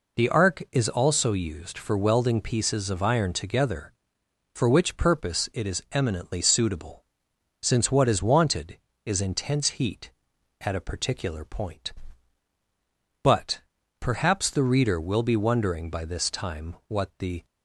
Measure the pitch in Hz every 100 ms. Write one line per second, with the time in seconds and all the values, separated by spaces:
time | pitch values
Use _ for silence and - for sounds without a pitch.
0 | _ - 117 156 185 - - 131 104 120
1 | 139 147 120 101 82 78 85 - - 104
2 | 104 117 123 113 - 113 - 110 98 90
3 | 101 120 95 85 92 120 139 78 - _
4 | _ _ _ _ _ - 120 143 180 -
5 | 170 165 90 82 - - 101 90 - 143
6 | 131 90 - 90 - - 113 90 - -
7 | _ _ _ _ _ _ - 123 - 135
8 | 123 101 101 147 156 - 78 - _ _
9 | - 98 98 90 - 147 143 - 120 -
10 | - _ _ _ _ _ - 95 - -
11 | - 127 95 80 80 - 95 80 - -
12 | - - _ _ _ _ _ _ _ _
13 | _ _ 139 110 - - _ _ _ _
14 | - 113 165 196 - 147 131 131 120 85
15 | 85 107 120 113 107 120 101 80 82 82
16 | 82 85 - - 95 78 82 87 _ 104
17 | 95 _ 92 87 _ _